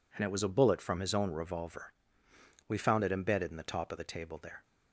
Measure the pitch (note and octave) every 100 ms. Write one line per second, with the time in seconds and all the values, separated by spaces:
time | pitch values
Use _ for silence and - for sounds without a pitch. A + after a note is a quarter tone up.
0 | _ - G#2 G2 G2+ F#2+ C3+ F2 - F2
1 | F#2+ G#2 G2+ D#2 E2 E2+ E2+ - - _
2 | _ _ _ - - _ _ G#2+ - A2
3 | G2 F#2+ F#2 G2+ E2+ D#2+ - F2+ E2 E2
4 | E2 F2 E2 D#2+ E2+ - _ _ _